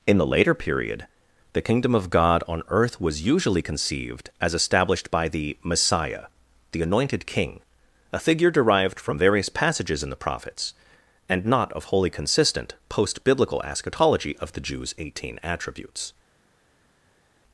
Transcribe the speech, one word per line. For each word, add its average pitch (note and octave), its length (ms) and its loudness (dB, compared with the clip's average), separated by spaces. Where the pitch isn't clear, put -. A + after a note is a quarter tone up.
In G#2 100 6
the E2 80 4
later F2 300 4
period, A#1 500 -4
the E2 80 0
kingdom B2 320 2
of F#2+ 160 0
God E2+ 380 4
on E2 220 -4
earth A2+ 300 0
was D#2 220 -2
usually A2+ 400 2
conceived C2 680 -6
as E2+ 140 0
established F#2 560 2
by E2 160 0
the'' D#2 360 -4
Messiah'"', E2 640 0
the'' E2 100 -4
Anointed G#2 460 0
King'', C2+ 320 -4
a - 60 -4
figure E3 300 2
derived G#2 500 4
from D#2 200 -4
various G2 300 4
passages F2 520 -2
in C#2+ 80 -6
the - 140 -10
prophets, - 500 -6
and F#2 160 0
not A#2 280 2
of D#2+ 120 -8
wholly F#2+ 240 2
consistent - 640 0
POST - 340 -2
BIBLICAL B2+ 380 2
ESCHATOLOGY G2+ 800 0
OF - 140 -10
THE - 80 -8
JEWS C2 360 -8
eighteen B1+ 460 -12
attributes. - 680 -8